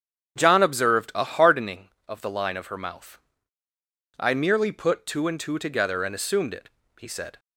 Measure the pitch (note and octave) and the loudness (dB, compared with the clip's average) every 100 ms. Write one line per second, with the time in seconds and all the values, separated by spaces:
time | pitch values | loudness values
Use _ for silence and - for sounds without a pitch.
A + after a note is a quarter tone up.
0 | _ _ _ - E3 F#3 F#3 B2+ B2 A2+ | _ _ _ 2 6 6 4 4 4 2
1 | - G2+ C3 - E3 C#3+ G#2+ F2+ G2 _ | 0 -4 -4 6 6 6 -4 -10 -18 _
2 | - G#2 G#2+ G2+ G2 F#2 - F#2+ F#2 E2+ | -16 -10 -6 -4 -4 -6 -10 -10 -10 -12
3 | - - _ _ _ _ _ _ _ _ | -20 -20 _ _ _ _ _ _ _ _
4 | _ - A#2+ C3 D#3+ G#3+ G#3+ F#3+ E3 F3 | _ -6 -2 -2 0 0 -2 0 -2 -2
5 | - D3+ E3 E3 - D3+ D#3+ B2 G2 F#2 | -4 -4 -4 -4 -6 -6 -4 -2 -2 -2
6 | F#2+ G2+ - G3+ C#3+ F2+ - _ _ _ | -4 -6 -2 -2 -2 -8 -16 _ _ _
7 | A#2 - A#2+ - _ | -14 -10 -10 -14 _